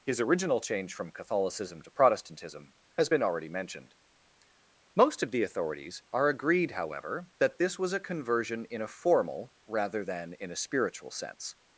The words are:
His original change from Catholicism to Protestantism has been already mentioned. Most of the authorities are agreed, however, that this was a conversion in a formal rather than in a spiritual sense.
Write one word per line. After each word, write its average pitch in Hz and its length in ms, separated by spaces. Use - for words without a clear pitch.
His 123 140
original 143 400
change 95 360
from 87 160
Catholicism 95 720
to - 80
Protestantism 82 800
has 160 120
been 143 160
already 85 260
mentioned. 85 460
Most 262 280
of 123 80
the 117 120
authorities 78 600
are 135 160
agreed, 147 440
however, 90 560
that 135 200
this 180 200
was 185 140
a 190 80
conversion 117 680
in 113 140
a 107 60
formal 110 680
rather 107 380
than 85 300
in 90 160
a 85 60
spiritual 104 540
sense. - 440